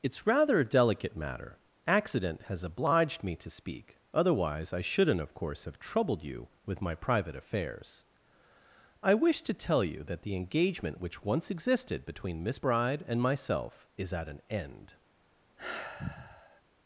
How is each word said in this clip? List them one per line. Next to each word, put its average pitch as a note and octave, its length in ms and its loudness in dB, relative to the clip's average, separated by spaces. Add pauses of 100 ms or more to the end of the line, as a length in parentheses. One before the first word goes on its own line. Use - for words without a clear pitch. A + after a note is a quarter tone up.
"It's - 220 -4
rather C4+ 340 6
a A#2+ 100 2
delicate A#2+ 460 4
matter. C#2+ 460 -6 (240)
Accident B2 580 2
has F2+ 200 -6
obliged C#3+ 600 2
me F2+ 120 -2
to - 160 -12
speak; - 480 -10 (160)
otherwise, F2+ 580 2
I F2+ 80 0
shouldn't, C3+ 400 2
of C#2+ 140 -8
course, D2 300 -6
have D#2+ 120 -10
troubled D3 460 -2
you B1 240 -8 (180)
with G2 160 -4
my F2 140 -2
private F2+ 400 0
affairs. - 720 -6 (960)
I G3 100 6
wish D4+ 300 4
to - 100 -2
tell D3 300 2
you D2 220 -4
that E2+ 180 -6
the G2+ 120 -2
engagement G2 640 0
which F2 240 -6
once B2 280 0
existed G#3 560 0
between D#2+ 340 -6
Miss G#2+ 160 -2
Bride B2+ 540 0
and A#2+ 120 0
myself A#2+ 760 -2
is F#2 160 -4
at D#2 160 -4
an C#2+ 200 -12
end." C#2 460 -8 (1900)